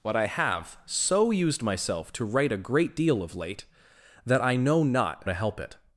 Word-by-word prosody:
But - - -3
I - - +3
have - - -2
so 210 +5 +3
used 165 - +1
myself 95 -6 -3
to 120 - -4
write 135 +7 +1
a 110 - -1
great 145 - 0
deal 155 -8 +2
of 85 -3 -10
late, - - -9 0.6
that 130 +1 +3
I 125 0 +2
know 145 +6 +3
not 130 -6 0
to 95 -2 -2
help 105 +2 -4
it. - - -12
130 Hz, 200 wpm, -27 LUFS, 105-155 Hz, 0.6 s, I